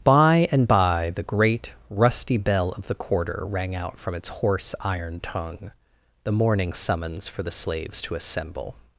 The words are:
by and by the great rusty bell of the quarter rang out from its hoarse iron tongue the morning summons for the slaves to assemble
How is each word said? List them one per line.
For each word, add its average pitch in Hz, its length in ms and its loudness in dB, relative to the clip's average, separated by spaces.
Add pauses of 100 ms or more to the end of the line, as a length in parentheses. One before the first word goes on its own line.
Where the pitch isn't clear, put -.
by 160 460 6
and 131 160 4
by 87 480 2
the - 100 -6
great 110 500 0 (160)
rusty 117 480 2
bell 98 400 0
of 98 100 -12
the 101 60 -4
quarter 85 520 -2
rang 92 300 -4
out 87 220 -8
from - 160 -8
its 82 160 -6
hoarse - 500 0
iron 85 400 -4
tongue 87 520 -8 (520)
the 107 80 -2
morning 107 420 2
summons 82 540 -2
for - 140 -8
the - 100 -4
slaves 80 500 0
to - 120 -6
assemble 80 600 -2 (240)